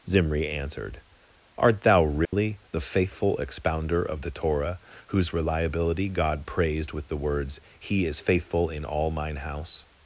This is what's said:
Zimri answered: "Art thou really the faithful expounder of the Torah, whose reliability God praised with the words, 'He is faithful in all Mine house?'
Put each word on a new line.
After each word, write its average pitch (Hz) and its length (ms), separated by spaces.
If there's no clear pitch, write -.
Zimri 78 400
answered: 71 560
"Art 110 220
thou 95 220
really 87 540
the 80 100
faithful - 560
expounder 80 640
of 76 200
the - 100
Torah, 80 480
whose 92 220
reliability 82 800
God 78 380
praised 78 440
with 76 160
the 78 100
words, 71 440
'He 95 280
is 73 120
faithful 85 520
in 76 120
all 76 280
Mine 78 240
house?' 73 500